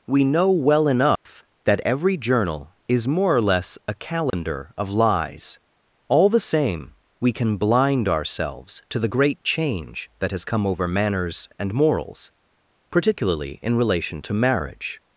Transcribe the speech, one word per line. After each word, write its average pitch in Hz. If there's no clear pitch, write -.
We 139
know 160
well 151
enough 131
that 104
every 160
journal 104
is 120
more 170
or 120
less 92
a 107
calendar 85
of 98
lies, 98
all 165
the 226
same 92
we 123
can 110
blind 120
ourselves 76
to -
the 110
great 131
change 90
that 92
has 92
come 107
over 90
manners 92
and 98
morals 131
particularly 82
in 117
relation 90
to -
marriage. 110